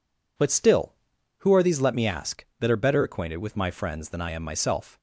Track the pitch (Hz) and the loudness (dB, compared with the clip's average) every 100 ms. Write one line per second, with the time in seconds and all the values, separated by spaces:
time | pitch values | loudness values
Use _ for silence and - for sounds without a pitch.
0 | _ _ _ _ 147 - 226 131 - _ | _ _ _ _ 0 2 4 4 0 _
1 | _ _ _ _ 196 190 180 147 131 120 | _ _ _ _ 4 4 4 2 0 2
2 | 110 82 - - _ _ 117 113 131 147 | -2 -2 -8 -12 _ _ 0 2 2 0
3 | 127 - 82 82 107 - 92 - 95 78 | -2 -4 -6 -6 -6 -4 -4 -2 -6 -6
4 | 78 87 85 80 80 80 139 85 - _ | -8 -6 -6 -6 -6 -4 -2 -4 -6 _